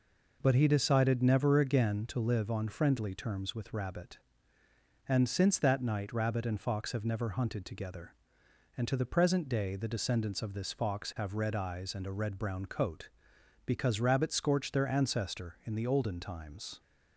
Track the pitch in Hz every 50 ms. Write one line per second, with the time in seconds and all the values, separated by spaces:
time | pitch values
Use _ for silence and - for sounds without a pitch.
0 | _ _ _ _ _ _ _ _ - 135 123 131 151 143 147 139 - - 139 135
1 | 131 131 131 123 123 127 131 131 135 143 143 147 147 131 143 131 120 107 104 101
2 | 110 - - 123 113 117 120 113 107 101 117 110 110 110 - - 156 143 135 120
3 | 107 101 95 - - 113 101 98 98 95 - 113 101 - - 107 98 95 87 87
4 | 90 - - - _ _ _ _ _ _ _ _ _ _ _ _ _ _ _ _
5 | _ - 131 127 127 120 - - 180 202 - - - 135 131 135 127 117 110 101
6 | 101 101 117 117 110 113 107 117 113 117 110 101 - 127 107 107 - - - 113
7 | 104 113 113 110 123 113 95 131 123 110 - 104 92 - - - 95 92 90 87
8 | 85 - _ _ _ _ _ _ _ _ _ _ _ _ _ - 127 - 139 123
9 | 127 - - 175 175 175 180 185 156 135 123 110 101 95 98 95 110 110 113 107
10 | - - 123 117 107 107 98 - 117 101 98 101 95 - - - 123 107 101 101
11 | - - - - 107 92 101 107 107 107 104 104 95 92 87 90 95 95 - 101
12 | 92 95 98 101 107 107 98 95 110 101 92 92 95 - - - 135 92 78 -
13 | - - _ _ _ _ _ _ _ _ _ _ _ - 123 - - 127 107 101
14 | 120 123 131 135 156 - - - - 147 143 143 - - - 139 135 131 131 139
15 | 139 123 - 120 98 - - - 92 87 - _ _ 120 110 110 113 123 135 139
16 | 127 110 90 87 - - 90 82 80 76 73 - - - - - _ _ _ _
17 | _ _ _